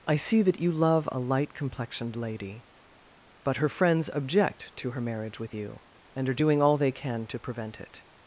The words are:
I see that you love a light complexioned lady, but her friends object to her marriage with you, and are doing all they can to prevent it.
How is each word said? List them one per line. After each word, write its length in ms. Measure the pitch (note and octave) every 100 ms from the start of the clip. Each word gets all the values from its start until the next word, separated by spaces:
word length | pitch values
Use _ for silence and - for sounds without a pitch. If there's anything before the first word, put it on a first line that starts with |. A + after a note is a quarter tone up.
| -
I 80 |
see 260 | D3+ - A3
that 180 | F#3+ F3
you 120 | F3
love 360 | D#3 D#3+ D#3+ D3+
a 80 | C3
light 340 | B2 C3 D3
complexioned 600 | - C#3 - A#2 - A#2+
lady, 500 | A#2 A2+ A2 G2 G#2+ - - - - - - - -
but 120 | - C3
her 120 | D3
friends 400 | - F3+ D#3+ D#3
object 640 | D3 C3+ F3+ F3+ - - -
to 140 | B2+
her 100 | A#2+
marriage 380 | A#2+ A2 A2 -
with 160 | A2+
you, 300 | G#2+ G#2 A2+ - - -
and 140 | C3 C3
are 140 | B2+
doing 200 | D3+ D3
all 160 | D3 D3
they 140 | C#3
can 340 | C3 C#3 A#2 A2
to 140 | A#2+
prevent 400 | - A#2 A2 -
it. 240 | - - - -